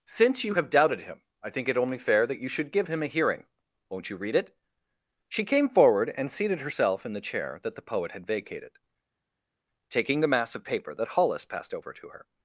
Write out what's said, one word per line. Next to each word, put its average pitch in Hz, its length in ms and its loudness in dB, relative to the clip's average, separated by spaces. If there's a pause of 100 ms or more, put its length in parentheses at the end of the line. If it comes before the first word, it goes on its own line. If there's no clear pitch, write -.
"Since 254 380 2
you 208 120 -4
have 165 160 0
doubted 139 320 6
him 85 220 -14 (200)
I 107 80 -8
think 127 160 -4
it 123 100 2
only 127 220 0
fair 110 260 4
that 131 140 -4
you 127 80 -6
should 151 240 -4
give 196 160 0
him 160 160 -4
a 147 40 -2
hearing. 131 400 0 (420)
Won't 95 200 -8
you 101 80 -8
read 104 200 -2
it?" 190 200 -2 (720)
She - 160 -4
came 277 260 2
forward 120 400 6
and 135 220 -6
seated 196 300 -2
herself 127 440 0
in 113 60 -8
the 104 160 -8
chair 76 360 -6
that 110 120 -6
the - 60 -12
poet 92 320 -4
had 92 120 -14
vacated, 92 540 -8 (1120)
taking 139 320 0
the 156 60 2
mass 120 280 0
of 104 80 -12
paper - 280 -6
that - 180 -4
Hollis 139 340 2
passed - 280 -10
over 80 200 -10
to - 160 -18
her. - 180 -20 (180)